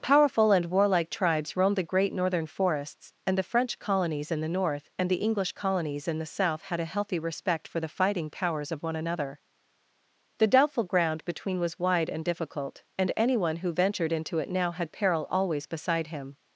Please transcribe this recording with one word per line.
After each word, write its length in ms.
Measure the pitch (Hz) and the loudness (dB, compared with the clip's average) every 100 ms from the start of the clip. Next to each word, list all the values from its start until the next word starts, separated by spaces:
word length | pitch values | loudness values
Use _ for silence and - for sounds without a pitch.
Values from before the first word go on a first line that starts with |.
Powerful 500 | - 294 285 - 220 | 6 6 6 4 4
and 140 | 190 | 4
warlike 460 | 170 185 202 180 165 | 4 2 4 2 0
tribes 440 | - 180 160 151 | 0 0 0 -2
roamed 200 | 180 190 | 0 2
the 80 | 196 | 2
great 280 | 165 185 196 | 0 2 2
northern 360 | 180 180 175 160 | 0 0 0 -4
forests, 640 | - 190 151 143 - - _ - | -2 0 0 -4 -14 -20 _ -2
and 100 | 190 | -2
the 60 | |
French 340 | 180 240 254 - | 0 0 0 -4
colonies 540 | - 190 175 147 151 | -2 0 2 -2 -2
in 100 | 156 | -2
the 80 | 156 | 0
north 400 | 185 180 147 _ - | 0 0 -2 _ -4
and 140 | 185 | 0
the 100 | 185 | 2
English 300 | 220 208 190 | 0 0 -2
colonies 560 | - 196 190 156 143 165 | -4 -2 0 -2 -2 -2
in 100 | 160 | -4
the 80 | |
south 380 | 156 - 180 156 | -4 -2 0 0
had 160 | - 175 | -4 -4
a 60 | |
healthy 340 | 160 190 208 170 | -2 -4 -2 -4
respect 480 | 165 - - 165 - | -4 -4 -2 -2 -2
for 120 | 165 | -4
the 80 | 156 | -4
fighting 440 | - 196 180 156 | 0 0 0 -6
powers 400 | - 175 156 147 | -2 -2 -2 -4
of 100 | 151 | -4
one 140 | 165 | -4
another. 460 | 160 160 - 139 147 _ _ _ _ _ _ _ _ _ _ | -4 -2 -2 -4 -6 _ _ _ _ _ _ _ _ _ _
The 80 | 220 | 6
doubtful 380 | 254 285 - | 6 4 0
ground 380 | 190 185 165 160 | 0 2 2 -2
between 360 | - 170 190 185 | -4 -6 -4 -2
was 180 | 175 - | -2 -2
wide 320 | 180 180 165 | 0 0 0
and 160 | 160 | -2
difficult, 580 | 160 170 160 - 139 - _ - | -4 -4 -4 -4 -8 -10 _ -2
and 140 | 190 | -2
anyone 420 | - 240 247 170 165 | 2 0 2 0 0
who 140 | 175 | -2
ventured 400 | 165 190 208 160 | 0 0 0 0
into 280 | 160 160 165 | -2 -2 -4
it 100 | 143 | -2
now 220 | 185 175 | -2 -2
had 200 | 170 170 | -4 -8
peril 360 | - 196 165 151 | -2 0 0 0
always 380 | 185 190 151 - | 0 0 -2 -4
beside 400 | 160 - 165 156 | -6 -2 -2 -2
him. 300 | 156 135 143 _ | -8 -8 -14 _